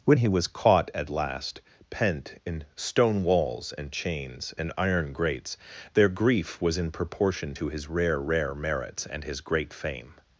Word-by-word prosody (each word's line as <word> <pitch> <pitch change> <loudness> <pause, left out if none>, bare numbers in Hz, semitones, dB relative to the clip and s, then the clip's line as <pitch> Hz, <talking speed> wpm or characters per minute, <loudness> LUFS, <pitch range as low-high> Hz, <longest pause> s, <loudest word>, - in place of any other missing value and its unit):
When 145 0 +8
he 120 -3 +4
was 90 -3 +3
caught - - +5
at - - -4
last, 75 -3 -3 0.3
pent - - -1
in 80 -3 -6
"stone 110 -5 +3
walls 90 0 +2
and 70 -2 -9
chains 70 -8 -5
and 80 0 -4
iron 90 -6 +1
grates," 65 - -2 0.4
their 105 -1 +8
grief 105 -1 +1
was 85 0 +2
in 85 -2 -2
proportion 90 -3 -2
to - - -4
his 75 -1 -7
rare 85 -2 +1
rare 70 -1 0
merits 75 -3 -3
and 75 +1 -8
his - - -6
great - - -1
fame. 65 -5 -8
80 Hz, 165 wpm, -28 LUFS, 75-90 Hz, 0.4 s, When